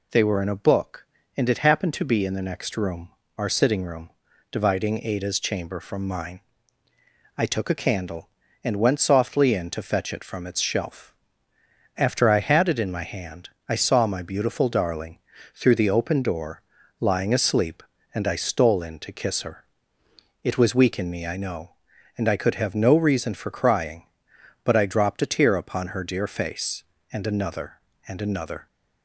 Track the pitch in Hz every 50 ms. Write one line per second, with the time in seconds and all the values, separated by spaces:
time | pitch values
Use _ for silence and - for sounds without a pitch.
0 | _ _ - 120 107 104 104 98 98 101 101 98 _ 151 139 101 - _ - -
1 | _ _ _ _ _ _ _ - 127 117 120 - - 151 156 - - 165 147 -
2 | 151 135 120 107 98 92 95 95 95 95 87 - - - - 117 104 95 87 87
3 | 85 - _ _ _ _ _ - 104 98 - - 151 123 110 95 92 87 82 82
4 | 82 - _ _ _ _ _ _ _ _ - 113 101 101 95 95 104 104 107 110
5 | - 113 107 101 98 101 95 - - - 104 92 85 85 95 85 - - 104 98
6 | 98 95 92 90 80 85 90 92 _ _ _ _ _ _ _ _ _ _ _ _
7 | _ _ _ _ _ _ _ - 123 - - 113 - - 123 - - 139 113 95
8 | 92 87 85 82 - _ _ _ _ _ _ _ - 127 104 101 107 123 143 143
9 | - - 143 131 123 - - 143 143 131 110 92 85 85 - - 104 - - 95
10 | - - - - - - - 92 87 90 - - - - - 104 87 - - -
11 | - - _ _ _ _ _ _ _ _ _ _ _ _ _ _ _ _ _ -
12 | 143 123 - - 123 113 107 104 104 - 147 160 185 185 147 123 107 92 90 85
13 | 85 - - 95 90 82 80 87 - - _ _ _ - 117 - - - 143 127
14 | 113 104 98 92 87 92 98 98 107 117 - - 135 123 120 107 92 85 82 78
15 | 78 82 82 _ _ _ _ - - - _ - - 127 120 104 110 98 95 117
16 | 113 - 160 139 127 120 87 80 78 78 80 - _ _ _ _ _ _ _ _
17 | 117 104 92 92 95 101 120 123 - - - 120 90 82 82 - - _ _ _
18 | _ _ _ 113 98 98 87 82 - - - - 127 117 104 90 85 82 80 78
19 | - - - - - 98 - - - 82 85 - _ _ _ _ _ _ _ _
20 | _ _ _ - _ _ _ _ _ 120 - - 120 107 117 127 131 120 - -
21 | 92 87 87 85 85 85 87 95 98 95 90 80 80 - _ _ _ _ _ _
22 | _ _ _ - 113 110 104 98 - 120 - - 110 98 95 107 110 120 147 165
23 | 165 156 139 123 - 120 98 - - 101 - - - 123 110 92 82 78 80 85
24 | - _ _ _ _ _ _ _ - - _ _ _ - 110 110 104 98 - 113
25 | 104 101 - - 147 - - - 151 120 101 87 - - - 92 92 90 - 95
26 | 92 85 92 92 104 101 - - 92 80 - - - - - - _ _ _ _
27 | _ _ - 107 95 107 104 101 98 85 80 82 76 - - _ _ _ _ _
28 | _ - 98 90 104 104 101 90 82 - 85 80 - _ _ _ _ _ _ _